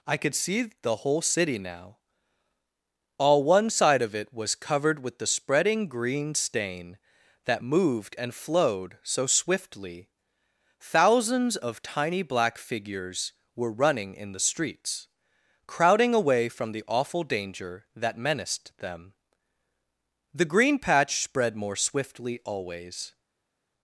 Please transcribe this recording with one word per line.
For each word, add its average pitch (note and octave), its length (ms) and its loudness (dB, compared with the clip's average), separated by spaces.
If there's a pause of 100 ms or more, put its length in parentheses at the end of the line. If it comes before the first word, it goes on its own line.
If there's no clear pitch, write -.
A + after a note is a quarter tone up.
I C#3+ 100 0
could D3+ 180 -2
see A3 360 -2 (100)
the A2+ 160 0
whole C#3+ 240 0
city D#3 380 0
now. F#2 380 -12 (1200)
All C#3+ 260 6
one G3 260 6
side D3+ 320 4
of G#2+ 140 -2
it G#2 180 -6
was A2 220 -4
covered D3 480 0
with B2 160 -8
the G#2+ 80 -4
spreading G3 600 2
green C3+ 460 -2
stain F#2 640 -4 (480)
that A#2 180 0
moved C3 560 0
and A#2+ 180 -8
flowed A#2 680 0
so - 240 -4
swiftly. G2 840 -4 (720)
Thousands A#3 760 2
of A#2 260 -6
tiny E3+ 400 -2
black A#2 340 0
figures G2 760 -8 (240)
were A#2 160 -2
running A2 420 0
in G2+ 160 -12
the F#2+ 80 -10
streets, - 680 -4 (580)
crowding G#3+ 480 4
away C3 320 4
from A#2 240 -6
the G#2+ 160 -8
awful C#3+ 380 -2
danger G2 600 -6 (100)
that A2+ 220 -2
menaced A#2+ 600 -4
them. F2+ 340 -10 (1200)
The E3 120 0
green A#3+ 340 4
patch C#3+ 440 2
spread A#2 340 0
more G#2 180 -6
swiftly B2 680 -4
always. F2 680 -10 (680)